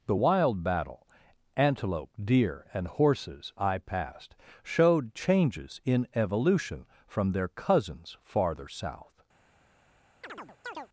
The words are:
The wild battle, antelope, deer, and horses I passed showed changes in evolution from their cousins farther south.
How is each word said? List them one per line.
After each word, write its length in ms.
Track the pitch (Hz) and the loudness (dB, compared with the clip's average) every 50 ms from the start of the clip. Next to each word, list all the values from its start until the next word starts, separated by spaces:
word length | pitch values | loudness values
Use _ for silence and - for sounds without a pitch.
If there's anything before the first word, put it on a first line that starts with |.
| _ | _
The 80 | - 104 | -2 0
wild 500 | 95 113 156 190 190 165 135 107 92 82 | 2 2 2 4 4 2 2 0 0 -2
battle, 440 | 92 90 85 73 67 64 _ _ _ _ _ _ _ _ _ _ _ _ | -2 -2 -2 -4 -6 -12 _ _ _ _ _ _ _ _ _ _ _ _
antelope, 540 | 131 139 147 139 - - 98 90 78 71 _ _ - 104 | 2 2 2 2 0 -2 -4 -4 -4 -6 _ _ -10 0
deer, 440 | 101 127 131 117 87 71 69 - - - | 4 4 4 4 2 0 -6 -14 -8 -6
and 140 | 98 87 | -6 -6
horses 680 | 87 - - 151 147 135 - - - 71 69 - - _ | -6 0 2 4 4 4 2 -4 -12 -14 -14 -16 -18 _
I 220 | - 98 98 95 95 | -2 -2 0 0 -2
passed 560 | _ - 98 90 80 - - - - _ - _ - - - - _ | _ -6 -4 -4 -4 -6 -10 -18 -20 _ -20 _ -20 -20 -20 -20 _
showed 500 | - - - 165 170 170 160 127 110 _ | -4 2 4 4 6 4 2 -2 -6 _
changes 680 | - - - 190 190 175 135 - 78 69 - - - _ | -4 0 2 4 4 4 2 0 -4 -12 -12 -16 -6 _
in 220 | 135 127 123 123 - - | 2 2 2 0 0 -2
evolution 720 | 117 110 95 101 110 127 170 202 160 - - 80 65 62 _ _ _ _ | -2 0 0 0 2 2 2 2 2 0 -4 -10 -12 -12 _ _ _ _
from 260 | _ - 110 101 95 90 | _ -4 0 0 2 2
their 160 | 95 92 87 | 0 -2 -2
cousins 680 | _ - - - 196 160 110 85 76 76 87 - - _ _ | _ -8 0 2 2 2 2 -2 -12 -14 -14 -18 -20 _ _
farther 460 | _ - 107 92 85 80 78 69 69 | _ 0 0 0 0 -2 -6 -12 -14
south. 540 | - - - 80 64 - - _ _ _ _ _ _ _ _ _ _ _ _ _ _ _ _ _ _ _ _ _ _ _ - - 392 403 453 269 180 _ _ 494 - 311 262 - | -12 -10 -10 -10 -10 -10 -20 _ _ _ _ _ _ _ _ _ _ _ _ _ _ _ _ _ _ _ _ _ _ _ -20 -18 -16 -16 -16 -18 -20 _ _ -12 -12 -12 -12 -10